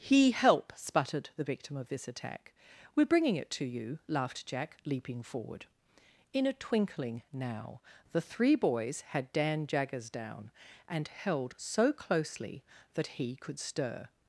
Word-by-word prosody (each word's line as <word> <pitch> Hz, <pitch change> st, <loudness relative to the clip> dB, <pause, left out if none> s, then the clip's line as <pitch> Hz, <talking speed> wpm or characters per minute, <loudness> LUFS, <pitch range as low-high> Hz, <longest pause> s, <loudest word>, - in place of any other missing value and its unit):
"He 270 Hz, -1 st, +9 dB
help!" 250 Hz, +2 st, +6 dB
sputtered -, -, 0 dB
the 155 Hz, -, -2 dB
victim 140 Hz, 0 st, -5 dB
of 130 Hz, -2 st, -8 dB
this 135 Hz, -3 st, -6 dB
attack. 125 Hz, +1 st, -9 dB, 0.4 s
"We're 300 Hz, 0 st, +8 dB
bringing 325 Hz, -, +6 dB
it -, -, -5 dB
to 145 Hz, -, -2 dB
you," 120 Hz, +3 st, -6 dB
laughed 140 Hz, -4 st, -2 dB
Jack, 140 Hz, +4 st, -5 dB
leaping 130 Hz, -3 st, -4 dB
forward. -, -, -9 dB, 0.7 s
In 270 Hz, -1 st, +3 dB
a 270 Hz, -, +2 dB
twinkling, 155 Hz, -, -1 dB
now, 125 Hz, -5 st, -7 dB, 0.3 s
the 170 Hz, -, +2 dB
three 240 Hz, -, +5 dB
boys 120 Hz, -, +1 dB
had 130 Hz, -4 st, -4 dB
Dan 155 Hz, 0 st, +2 dB
Jaggers 135 Hz, -5 st, -1 dB
down, 110 Hz, -1 st, -9 dB, 0.4 s
and 160 Hz, -2 st, -3 dB
held 140 Hz, -10 st, -2 dB
so 235 Hz, +6 st, +4 dB
closely 155 Hz, -, -2 dB, 0.3 s
that 160 Hz, -2 st, -1 dB
he 130 Hz, -3 st, -3 dB
could -, -, -10 dB
stir. -, -, -4 dB
145 Hz, 150 wpm, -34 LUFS, 125-175 Hz, 0.7 s, He